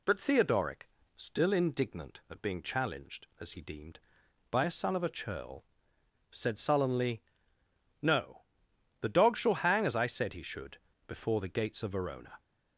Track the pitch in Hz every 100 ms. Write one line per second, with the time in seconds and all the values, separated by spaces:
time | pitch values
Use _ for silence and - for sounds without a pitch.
0 | - 202 - 269 175 110 78 69 - _
1 | _ - - - 175 196 175 135 127 87
2 | 71 - _ 82 104 90 76 131 123 69
3 | 69 - - _ - - 76 76 78 -
4 | _ _ _ _ _ 120 160 - 190 185
5 | 170 - - 85 62 65 _ _ _ _
6 | _ _ _ - 123 107 - 147 135 123
7 | 123 113 _ _ _ _ _ _ _ _
8 | 151 143 67 - _ _ _ _ _ _
9 | 113 160 226 226 240 175 170 202 180 110
10 | 123 - 107 87 - - 69 - _ _
11 | - - - 110 95 117 107 - 104 98
12 | 90 65 62 - _ _ _